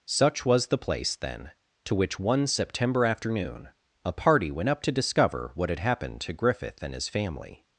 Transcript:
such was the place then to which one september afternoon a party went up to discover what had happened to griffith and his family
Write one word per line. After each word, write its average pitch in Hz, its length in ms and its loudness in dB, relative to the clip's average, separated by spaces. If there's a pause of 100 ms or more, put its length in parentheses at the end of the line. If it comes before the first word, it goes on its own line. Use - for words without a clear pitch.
such - 400 2
was 123 220 4
the 139 100 2
place - 380 -2
then 62 360 -8 (340)
to 107 100 0
which 95 240 0
one 131 280 2
september 123 580 0
afternoon 107 640 -2 (340)
a 90 80 -2
party 117 380 4
went 78 180 -2
up 143 140 0
to 151 120 -2
discover 110 640 0
what 85 120 0
had 85 120 -2
happened 73 420 -2
to - 100 -8
griffith - 500 -2
and 69 120 -8
his - 160 -8
family 95 560 -6 (120)